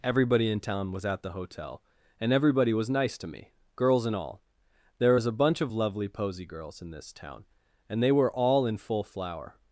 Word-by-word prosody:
Everybody 125 -3 +3
in 105 -1 -1
town 100 -2 -5
was 95 +2 -8
at 95 -1 -3
the 95 0 -10
hotel, 90 -2 -11 0.4
and 115 +3 +1
everybody 135 -4 +4
was 110 +2 -1
nice 130 -4 -1
to 95 - -10
me, 80 - -15 0.2
girls 125 -2 +3
and 110 - -2
all. 95 -4 -9 0.6
There 125 0 +5
was 125 -2 +3
a 120 - -1
bunch 150 +8 +2
of 140 -8 -2
lovely 105 -2 -2
posy 100 -3 -7
girls 80 +1 -14
in 85 -1 -13
this 75 - -15
town, - - -16 0.4
and 110 +3 -2
they 130 +2 +5
were 140 -2 +4
all 125 +1 +3
in 110 -2 -3
full 105 0 -4
flower. 90 -5 -10
110 Hz, 210 wpm, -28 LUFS, 95-125 Hz, 0.6 s, There